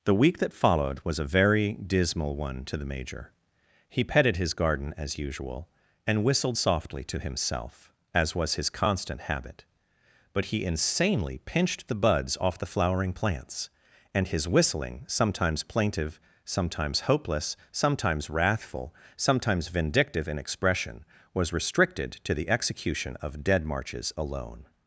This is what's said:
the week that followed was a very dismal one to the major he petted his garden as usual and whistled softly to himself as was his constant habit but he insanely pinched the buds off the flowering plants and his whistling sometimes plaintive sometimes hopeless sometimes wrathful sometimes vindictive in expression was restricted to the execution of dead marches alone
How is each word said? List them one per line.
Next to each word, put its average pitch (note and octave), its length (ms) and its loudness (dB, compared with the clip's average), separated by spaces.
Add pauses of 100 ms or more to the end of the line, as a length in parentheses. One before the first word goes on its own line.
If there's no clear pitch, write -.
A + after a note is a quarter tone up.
the G2+ 120 4
week C#3 240 4
that - 120 -2
followed D2 520 2
was E2+ 160 -2
a D2 160 -4
very G#2 420 4
dismal F2 580 0
one C2+ 300 -6
to - 120 -6
the C#2+ 100 -6
major C2 460 -10 (540)
he - 160 -2
petted B2 340 4
his F2 180 -2
garden D2+ 420 0
as D2 220 -6
usual C#2 480 -8 (400)
and G#2+ 160 2
whistled B2+ 340 0
softly D#2 480 0
to - 160 -6
himself - 720 -6 (220)
as E2 200 4
was E2 200 0
his D2 160 -2
constant F2 500 0
habit - 460 -6 (680)
but G2 140 0
he G#2 180 -2
insanely F2 800 0
pinched - 460 0
the A2 100 -2
buds D#2+ 380 2
off F2+ 220 0
the - 120 -6
flowering F#2 400 2
plants - 580 -4 (440)
and F#2+ 140 4
his D#2+ 180 0
whistling D#2 640 0
sometimes F#2 560 2
plaintive G2 560 0 (240)
sometimes D#2+ 580 -2
hopeless F2+ 540 0 (160)
sometimes G2 580 0
wrathful D#2 640 0 (220)
sometimes A2 500 2
vindictive E2 640 0
in D2+ 100 -4
expression - 680 -2 (300)
was F2 180 2
restricted E2+ 600 0 (100)
to - 140 0
the D#2 140 -4
execution - 720 -2
of D2 220 -8
dead F2+ 240 4
marches C2+ 500 -4
alone C2 520 -6 (180)